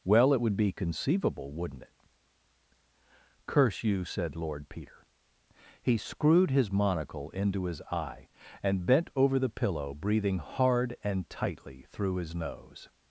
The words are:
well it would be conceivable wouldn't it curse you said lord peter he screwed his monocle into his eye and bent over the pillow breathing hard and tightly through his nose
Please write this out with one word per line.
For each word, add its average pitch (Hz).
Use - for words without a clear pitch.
well 117
it 123
would 107
be 104
conceivable 85
wouldn't 71
it -
curse 131
you 98
said 85
lord 78
peter -
he 120
screwed 160
his 131
monocle 87
into 98
his 82
eye 78
and 98
bent 139
over 135
the 127
pillow 78
breathing 98
hard 123
and 95
tightly 76
through 95
his 85
nose 73